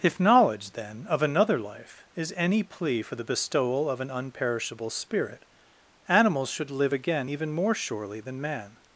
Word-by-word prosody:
If 180 0 +2
knowledge, 190 - +6
then, 110 +2 -11
of 155 -3 0
another 175 +9 +4
life - - -13
is 165 +2 -4
any 185 +5 +2
plea 155 - -3
for - - -9
the 120 - -7
bestowal 130 +5 +1
of 130 -1 -3
an 130 - -5
unperishable 120 -3 -4
spirit, - - -3 0.6
animals 180 - +5
should 150 -3 -4
live 140 0 +1
again 140 0 -1
even 150 +2 -4
more 185 +8 +1
surely 105 - -5
than 130 +3 -10
man. 125 -8 -7
140 Hz, 165 wpm, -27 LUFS, 120-170 Hz, 0.6 s, knowledge